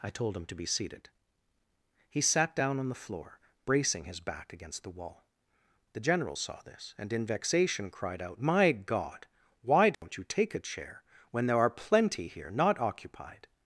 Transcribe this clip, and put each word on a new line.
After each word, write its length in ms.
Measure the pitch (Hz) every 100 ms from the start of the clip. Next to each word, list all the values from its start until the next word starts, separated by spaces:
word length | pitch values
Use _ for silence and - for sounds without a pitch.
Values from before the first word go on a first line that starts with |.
I 60 | 101
told 260 | - 113
him 100 | 90 85
to 80 |
be 100 | 87
seated. 440 | 85 - 95 - - _ _ _ _ _ _ _ _ _ _
He 120 | 147
sat 340 | - 160 160
down 240 | - 135 135
on 100 | 131
the 60 |
floor, 440 | 120 - 90 76 - _ _
bracing 400 | - 135 135 87
his 140 | 85 87
back 320 | 85 76 -
against 320 | 87 82 -
the 60 | -
wall. 360 | 90 87 - _ _ _ _ _ _ _
The 60 | -
General 360 | 120 175 113
saw 260 | 71 - -
this, 320 | - - - -
and 160 | 107
in 120 | 113
vexation 680 | 113 107 - 165 180 - 98
cried 300 | - 92 90
out, 180 | 90 90
'My 320 | 143 185 185
God, 560 | 113 98 107 76 - - _ _ _
why 300 | 113 156 214
don't 260 | 151 82 -
you 60 |
take 320 | 92 - 110
a 40 | 98
chair 440 | - - 73 - _ - _
when 160 | 117
there 140 | 123 120
are 100 | 120
plenty 580 | - - 214 220 - 85
here 220 | - 76
not 300 | 107 185 -
occupied?' 680 | 113 - - - - - - _